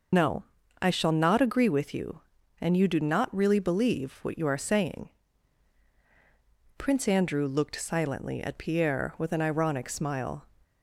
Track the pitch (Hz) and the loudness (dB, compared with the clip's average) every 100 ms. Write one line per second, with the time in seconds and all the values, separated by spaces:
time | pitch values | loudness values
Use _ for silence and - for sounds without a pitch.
0 | _ 185 147 78 - _ _ _ 185 - | _ 4 4 0 -10 _ _ _ 0 2
1 | 160 160 160 220 254 254 240 143 143 - | 0 2 4 4 2 2 2 2 -2 -8
2 | - 160 _ _ _ _ 165 180 190 165 | -8 -12 _ _ _ _ 0 4 4 2
3 | 151 170 - 190 202 208 185 175 247 160 | 2 0 0 0 2 2 2 2 2 0
4 | 135 - 175 - 151 139 - 208 170 - | -4 -8 -8 -4 -2 -2 0 0 0 -6
5 | - _ _ _ _ _ _ _ _ _ | -14 _ _ _ _ _ _ _ _ _
6 | _ _ _ _ _ _ _ _ - 269 | _ _ _ _ _ _ _ _ -2 0
7 | - 190 175 147 143 139 147 - - 165 | 2 2 2 0 0 0 -2 -6 -4 -2
8 | 160 131 - 131 - - - 165 160 131 | -2 -4 -6 -6 -8 -8 -4 0 0 0
9 | 131 - 160 160 156 151 160 139 - - | -4 -4 -4 -2 0 0 0 -2 -6 -6
10 | 147 135 120 147 - _ _ _ | -4 -4 -6 -8 -14 _ _ _